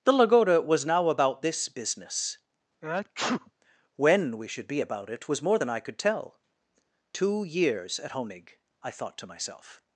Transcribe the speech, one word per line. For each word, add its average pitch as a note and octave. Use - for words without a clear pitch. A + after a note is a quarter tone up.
The C4
Lagoda A3
was D3+
now E3
about C3+
this D#3
business. -
When D3+
we G#2+
should A2+
be C#3+
about G#2
it, -
was C#3
more G3+
than A3
I A2+
could -
tell; -
two G3+
years, D3
at D3
honig, G2+
I B2+
thought -
to G2
myself. -